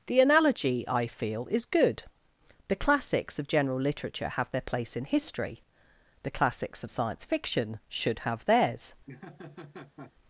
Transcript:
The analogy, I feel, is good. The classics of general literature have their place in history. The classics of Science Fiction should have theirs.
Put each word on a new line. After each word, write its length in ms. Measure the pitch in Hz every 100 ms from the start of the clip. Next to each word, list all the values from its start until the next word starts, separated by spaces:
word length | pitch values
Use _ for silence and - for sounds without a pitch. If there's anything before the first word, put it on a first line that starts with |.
| -
The 120 | 254
analogy, 640 | 262 311 311 - 135 123 -
I 200 | 123 120
feel, 400 | - 110 110 123
is 140 | 233
good. 380 | - 339 220 - - _ _ _ _ - -
The 60 |
classics 640 | 196 - 196 - 123 - -
of 100 | 143
general 320 | 151 139 131
literature 500 | 139 - - - -
have 220 | - 123
their 100 | 131
place 340 | - 123 - -
in 80 |
history. 580 | 135 294 - - 104 - _ _ _ _ _ _
The 60 | 139
classics 540 | - 131 - 117 -
of 80 | 117
Science 360 | - 113 -
Fiction 540 | - 311 - - 110 110 _
should 300 | - 127 110
have 260 | 131 113
theirs. 500 | - 233 151 117 - - - 135 180 - 160 180 151 175 143 - 139 _